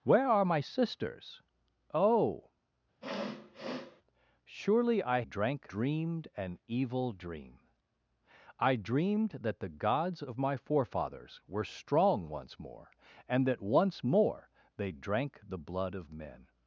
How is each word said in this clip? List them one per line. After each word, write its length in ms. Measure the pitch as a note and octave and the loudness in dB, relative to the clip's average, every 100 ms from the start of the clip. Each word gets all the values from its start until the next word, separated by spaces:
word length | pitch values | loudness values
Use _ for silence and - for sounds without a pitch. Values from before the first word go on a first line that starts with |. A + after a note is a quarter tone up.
"Where 240 | B2 G#3 C4+ | 6 4 6
are 180 | G#3 | 4
my 160 | F#3 D#3 | 4 2
sisters? 800 | - - A#3 - E2 - - - _ _ _ _ _ | 0 0 0 0 -6 -6 -18 -20 _ _ _ _ _
Oh! 560 | D#3 G3+ A#3 C3 C#2+ - _ _ _ _ _ - - - - - - - B3+ - - _ _ _ _ | 2 4 6 4 0 -10 _ _ _ _ _ -8 -6 -6 -8 -16 -12 -8 -8 -10 -20 _ _ _ _
surely 580 | _ - - A3+ A#3+ A3+ | _ -6 2 4 4 2
I 200 | B2 B2 | 2 0
drank 480 | A2+ G2 A2 C#3+ - | 0 0 0 0 -6
dreamed 640 | G2+ B2+ D#3 E3 E3 D3+ - | -2 0 0 -2 -4 -8 -6
an 240 | F#2 F2 - | -6 -8 -4
evil 440 | A#2+ C3 B2+ B2+ | -2 0 -2 -2
dream. 460 | F#2 F2+ D#2+ C2 B1 _ _ _ _ _ _ _ - - - | -6 -10 -10 -12 -20 _ _ _ _ _ _ _ -20 -20 0
I 160 | B2 B2+ | 2 2
dreamed 560 | F#2 C3 F#3 G#3+ A3 - | 0 0 2 0 0 -2
that 180 | A2 - | -4 -4
the 100 | F#2 | -8
gods 540 | D#2 G#2+ C3 F3 E3+ | -2 0 2 0 -6
of 160 | C3 A#2 | -8 -2
my 180 | C3+ C#3 | -2 -2
forefathers 840 | - D3+ B2 F#2+ C#2 C2+ B1 - - | 0 2 2 -2 -2 -6 -16 -20 -6
were 160 | G2 | -4
strong 680 | G2+ - - C#3+ G3 C#3+ D#2+ | -4 -8 0 4 4 2 -4
once 300 | D2+ C2 - | -8 -10 -14
more, 320 | C2+ A1 - _ - - - | -14 -14 -20 _ -20 -20 -2
and 200 | B2+ C3 | 2 2
that 120 | B2 | 0
once 440 | G2 C#3 G3 - | 2 4 2 0
more 460 | B2 F#3 D#3+ - - _ _ - | 2 4 4 0 -14 _ _ -6
they 160 | G2+ | -6
drank 480 | C#2+ D#2 G#2+ C#3 - | -6 -2 -2 -2 -10
the 140 | F#2+ F#2 | -10 -10
blood 380 | D2 F2+ F#2+ F#2+ | -6 -4 -4 -6
of 180 | D2+ | -10
men." 360 | D#2 D2+ B1 B1 _ | -12 -12 -14 -20 _